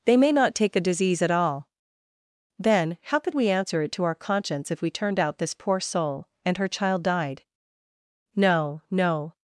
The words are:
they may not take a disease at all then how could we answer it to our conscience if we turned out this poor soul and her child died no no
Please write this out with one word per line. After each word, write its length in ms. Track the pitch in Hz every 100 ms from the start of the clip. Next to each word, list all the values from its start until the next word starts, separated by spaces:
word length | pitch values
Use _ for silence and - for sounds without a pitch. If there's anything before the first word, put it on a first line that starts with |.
they 120 | - 254
may 140 | 285
not 240 | 294 254
take 200 | - 214
a 60 | 190
disease 400 | 175 175 190 175
at 100 | 170
all 360 | 175 170 139 - _ _ _ _ _ _ _ _ -
then 400 | 220 208 160 170
how 160 | - 294
could 140 | 349
we 140 | 294 220
answer 320 | 190 196 165
it 100 | 151
to 100 | -
our 120 | 175
conscience 560 | 160 - 202 - 147 -
if 100 | 165
we 100 | 165
turned 280 | - 208 190
out 180 | 151 -
this 160 | -
poor 260 | - - 190
soul 480 | - 180 156 139 - _
and 120 | 180 180
her 100 | 190
child 360 | - 196 190
died 400 | 175 180 147 135 _ _ _ _ _ _ _ _ _
no 460 | - 196 165 151 151 _
no 440 | 185 180 156 151 _ _